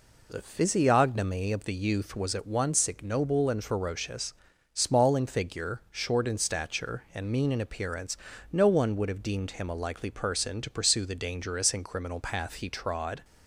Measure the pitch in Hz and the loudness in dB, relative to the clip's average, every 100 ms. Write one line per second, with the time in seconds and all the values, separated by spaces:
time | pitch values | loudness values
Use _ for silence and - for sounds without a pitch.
0 | - - - - - - 170 202 139 120 | -20 -20 -12 -12 -10 0 2 6 6 8
1 | 135 110 95 92 95 107 - 90 104 104 | 6 2 -2 0 0 -2 -2 -2 0 0
2 | 101 107 95 98 - 110 139 147 - - | -2 -4 -2 -4 -2 0 2 2 0 -4
3 | 98 120 143 143 139 110 - 104 90 82 | -2 0 2 2 2 0 -2 -2 -2 -4
4 | - 117 - - - _ _ - - 127 | -6 -6 -8 -10 -20 _ _ -2 4 6
5 | 131 139 127 110 90 82 82 120 - - | 6 4 0 -2 -2 -4 -6 -6 -10 -10
6 | - 120 123 107 - 85 78 - - 120 | 0 0 2 0 0 -2 -4 -6 -6 -8
7 | - - 98 123 143 127 104 - 95 85 | -8 -8 -2 0 2 0 -4 -4 -6 -6
8 | 98 - - - - 165 208 175 113 101 | -8 -10 -12 -18 -6 4 6 6 4 2
9 | 101 95 104 98 92 - 90 85 85 85 | 0 -2 -2 -2 -2 -4 -4 -2 -4 -4
10 | 127 - 101 87 98 98 131 - - 113 | -8 -2 -2 0 -2 -4 -6 0 2 2
11 | 95 92 90 90 92 90 92 98 90 95 | 0 -4 -4 -4 -4 0 0 0 -6 -6
12 | 87 87 - 95 82 - 95 - 98 82 | -4 -6 -4 -4 -4 -6 -8 -4 -4 -2
13 | 82 110 - - | -4 -6 -12 -20